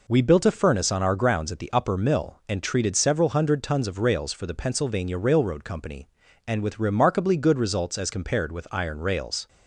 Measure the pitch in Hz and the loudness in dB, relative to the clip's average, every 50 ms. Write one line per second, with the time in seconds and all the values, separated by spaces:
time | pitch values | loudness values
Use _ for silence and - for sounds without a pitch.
0 | _ - 117 127 123 120 165 185 - 220 - - - 185 131 95 87 - 104 95 | _ 2 2 2 6 6 6 6 6 4 2 4 2 4 4 4 0 0 0 2
1 | 95 95 98 95 123 123 110 82 78 80 87 - - - - 123 - - 98 92 | 2 2 2 4 2 2 2 2 -2 -6 -8 -8 -8 -2 -2 -2 0 0 -2 0
2 | 101 135 156 92 - - - _ _ - 104 95 - - - 127 113 101 - - | 0 0 0 0 -2 -6 -12 _ _ -6 -6 -4 -4 -2 -2 0 0 0 0 0
3 | - 139 151 156 170 147 - 151 160 147 151 139 - - 147 139 123 101 90 98 | 0 0 2 2 2 2 2 0 2 2 0 0 0 -2 -2 -2 -2 -4 -4 0
4 | 110 123 104 76 73 - - - 98 85 82 - - 131 123 - 151 127 104 95 | 0 0 0 0 -2 -6 -8 -8 -8 -8 -8 -4 -4 -4 -2 -2 -4 -2 -2 -2
5 | 90 90 90 90 95 127 151 165 127 95 78 73 - - 90 78 - 78 73 67 | -2 -2 -4 -2 2 2 2 4 2 0 -4 -6 -8 -10 -10 -8 -8 -10 -12 -12
6 | 69 _ _ _ _ _ _ _ _ - 113 107 104 104 95 107 110 104 101 107 | -14 _ _ _ _ _ _ _ _ -4 -4 -2 -2 -4 -2 -2 -2 0 2 4
7 | 135 175 - 202 175 190 190 156 127 160 151 131 117 98 104 95 87 90 - - | 4 4 2 0 0 0 0 2 4 2 2 2 0 0 0 -2 -2 -4 -4 -6
8 | 95 - - 95 87 - 123 113 85 76 82 85 - - - 95 90 80 76 76 | -6 -6 -6 -6 -4 -2 -2 -2 -2 -4 -6 -10 -10 -6 -6 -4 -4 -4 -6 -4
9 | 82 95 95 80 64 57 - - - _ _ _ _ | -2 -2 -2 -2 -4 -6 -8 -10 -10 _ _ _ _